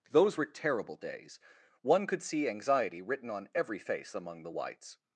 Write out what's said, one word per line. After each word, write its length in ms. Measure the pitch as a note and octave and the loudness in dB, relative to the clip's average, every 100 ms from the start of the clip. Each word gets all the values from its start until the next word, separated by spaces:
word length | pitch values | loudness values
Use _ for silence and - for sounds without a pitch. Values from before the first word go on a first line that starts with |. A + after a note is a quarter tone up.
| _ | _
Those 300 | C#3+ G3+ - | 6 6 4
were 80 | D3 | -4
terrible 500 | - D#3 A#2 D#2 D#2 | -2 -2 0 -4 -8
days. 440 | D#2+ C2 - - - - - _ | -8 -10 -14 -20 -20 -20 -20 _
One 240 | B2 F#3 G3 | 4 4 4
could 160 | F#3 | -4
see 260 | - D3+ C#3 | -2 0 0
anxiety 540 | G#2+ A2+ C#3 G2+ E2+ | 0 2 2 2 -4
written 280 | F#2 C#3 A#2+ | -6 -6 -4
on 200 | G2+ G2 | -8 -4
every 260 | C3 - G2 | -2 -2 -4
face 340 | - F2 C#2+ | -4 -6 -4
among 300 | G2+ F2 E2+ | -10 -10 -10
the 80 | D#2+ | -8
whites. 500 | D#2+ C2 - - - _ | -6 -8 -10 -18 -20 _